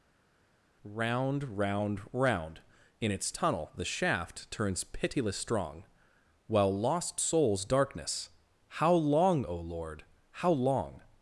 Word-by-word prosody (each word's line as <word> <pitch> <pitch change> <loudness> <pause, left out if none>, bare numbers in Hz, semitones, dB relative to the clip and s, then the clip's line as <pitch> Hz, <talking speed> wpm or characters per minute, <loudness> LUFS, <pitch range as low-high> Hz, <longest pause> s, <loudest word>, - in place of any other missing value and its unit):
Round, 120 +3 -2
round, 105 +1 -1
round 110 -12 0 0.4
in 110 - +1
its 95 - -1
tunnel - - -1
The - - -6
shaft - - -1
turns 95 -5 -1
pitiless - - -3
strong, - - -3 0.6
While 100 -3 +4
lost 170 - 0
souls 100 - +3
darkness: 135 +4 0 0.4
"How 165 +3 +3
long, 160 -1 +4
O 85 - -6
Lord, 85 -2 -9 0.3
how 175 0 +1
long?" 125 - 0
115 Hz, 110 wpm, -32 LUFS, 100-140 Hz, 0.6 s, While